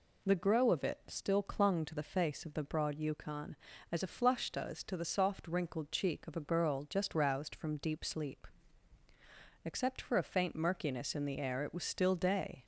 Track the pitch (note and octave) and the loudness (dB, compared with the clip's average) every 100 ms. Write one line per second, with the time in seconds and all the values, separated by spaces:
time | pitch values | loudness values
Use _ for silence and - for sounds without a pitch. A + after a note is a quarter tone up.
0 | _ _ F#3+ F#3+ G3 A3+ B3+ E3 C3 - | _ _ 2 4 4 6 6 4 0 -4
1 | - - - G3 - - G3+ F3 D#3 D3+ | -10 -6 0 0 0 2 4 4 0 -4
2 | D3+ F#3 E3 - D#3 D3+ C#3+ D#3+ D3+ D3 | -2 0 0 -2 -6 -6 -2 0 0 0
3 | D3+ D3+ - D3 D3 - - - - E3+ | -2 -2 -6 -6 -8 -12 -16 -20 -6 -4
4 | F#3 - A#3+ B3 - - A#2 - - E3+ | -4 2 2 2 -4 -4 -6 -8 -6 -4
5 | E3 - F#3+ F#3+ - F3 F3 D#3+ D3+ - | -2 2 2 0 -2 -2 0 -4 -4 -2
6 | F#3 D#3+ - D#3 D3 E3 E3 C#3 D3 F#3+ | 0 -2 -6 -8 0 2 4 0 -2 -2
7 | - D#3+ C#3+ C3+ D3+ - D#3 D3+ D#3+ D#3 | 0 2 2 2 -4 -6 -4 -2 -2 -4
8 | - D#3+ D3 - - - - - _ - | -4 -4 -4 -6 -18 -20 -20 -20 _ -20
9 | - - - - - - - - - - | -20 -20 -20 -20 -20 -12 -8 -2 -2 -2
10 | - A3+ - F#3 F3+ - E3 F#3 D3+ B2+ | 0 0 2 0 0 0 0 0 -2 -2
11 | A#2 D3+ C#3+ C#3 C3+ B2+ D3 F3 - - | -4 -2 -2 -2 -2 -2 -4 -4 -6 2
12 | F#3 F3+ F3+ G3 - - | 2 4 2 2 -2 -8